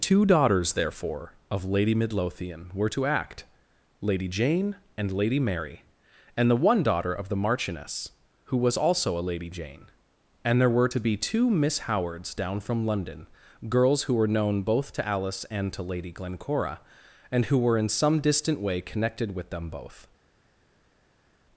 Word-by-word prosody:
Two 195 +2 +5
daughters 105 - +5
therefore - - -4 0.2
of 100 -1 -3
Lady 100 +3 +2
Midlothian 90 -6 -3
were 105 +2 0
to 135 +4 -2
act, 150 +1 -2 0.6
Lady 95 -2 -1
Jane 160 - 0 0.2
and 100 -2 -2
Lady 105 +8 +1
Mary, 90 - -3 0.5
and 120 0 +4
the 120 - +6
one 210 - +5
daughter 90 - +1
of 100 +1 -8
the 105 - -2
Marchioness, 100 - -2 0.4
who 130 - -1
was 125 0 +3
also 180 - +2
a 85 +1 -3
Lady 85 -1 -5
Jane, 85 -5 -13 0.5
and 120 +1 +3
there 125 -1 +5
were 125 +2 +4
to 125 0 -3
be 110 -2 0
two 230 - +2
Miss 150 -6 +2
Howards 90 -5 -3
down 100 +1 -4
from 115 +2 -2
London, 105 -4 -4 0.4
girls 125 +5 +4
who 130 - 0
were 110 -1 +3
known 105 -2 +1
both 115 +7 0
to - - -4
Alice 95 -2 -2
and 100 -3 -4
to 95 - -7
Lady 90 -1 -7
Glencora, 90 0 -4 0.5
and 125 -2 +1
who 140 -2 +3
were 120 -2 +3
in 110 -1 +1
some 150 +9 +3
distant 150 +1 +2
way 95 -3 -2
connected 115 +1 -3
with 90 -1 -8
them 85 -1 -7
both. - - -14
105 Hz, 165 wpm, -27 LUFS, 95-125 Hz, 0.6 s, the